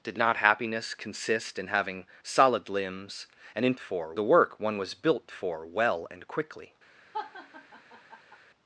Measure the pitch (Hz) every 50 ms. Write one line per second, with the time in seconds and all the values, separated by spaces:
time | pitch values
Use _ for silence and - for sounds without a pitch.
0 | _ 117 95 104 117 113 117 - 107 104 107 - 123 113 110 113 113 - - -
1 | - 110 95 - - - 110 113 - - - - 92 92 104 104 90 95 92 92
2 | 92 _ - - _ - - - 135 131 120 104 92 - 98 101 95 92 92 95
3 | 98 95 - - - _ _ _ - - - 110 120 127 123 - - - 101 87
4 | 80 80 82 107 104 113 165 175 127 - - - 104 107 107 101 95 - - -
5 | - 160 156 - _ - - - 98 90 82 78 82 82 85 104 113 120 92 85
6 | - - 87 90 90 - - 160 151 _ - - - - _ _ - - _ -
7 | - - - 440 415 - - 370 - - - 285 - - - 240 - - 247 -
8 | - - 226 - _ _ - - - - _ _ _